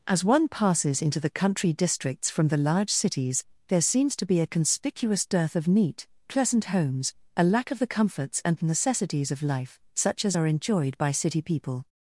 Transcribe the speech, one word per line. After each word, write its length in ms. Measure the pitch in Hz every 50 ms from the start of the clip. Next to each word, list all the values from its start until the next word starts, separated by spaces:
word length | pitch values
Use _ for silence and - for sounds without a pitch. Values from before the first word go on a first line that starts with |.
| _
As 160 | - 196 170 180
one 240 | 196 262 311 330
passes 540 | 285 - - 214 196 175 - - 147 139 -
into 180 | 156 151 143 160
the 100 | 151 151
country 440 | _ - 185 196 196 - - 175 151
districts 560 | - 185 165 - - - 135 139 _ - -
from 180 | - - 156 147
the 80 | 156
large 320 | 147 143 147 160 190 208 -
cities, 540 | - - - 190 - 139 131 127 127 - - - - _ _
there 140 | - 190 175
seems 340 | 156 - - 254 277 285 -
to 80 | - 196
be 140 | 180 190 170
a 80 | 160
conspicuous 800 | - - 165 156 - - - - 285 _ - - 220 208 185 -
dearth 300 | _ - 175 160 156 -
of 120 | 175 151
neat, 400 | 175 185 220 208 143 - - - _ - - _
pleasant 380 | - - 269 254 247 247 226 -
homes, 480 | - 185 190 156 135 131 131 131 - - - - - _
a 60 | - 170
lack 280 | 175 202 240 254 -
of 80 | 269
the 100 | 220 254
comforts 560 | - - 208 220 196 - - 135 139 - - -
and 160 | 170 165 -
necessities 680 | 170 160 165 - - 269 240 - 214 - - 147 139 139
of 120 | 147 135 151
life 360 | 143 139 131 127 - - _ _ - _
such 260 | - - 190 - - -
as 120 | 202 180
are 100 | 175 160
enjoyed 540 | 156 156 147 - - 220 175 143 135 127 _
by 140 | 151 143
city 280 | 139 - - 165 - 160
people. 440 | 156 - 170 139 - 135 127 127 135 _ _ _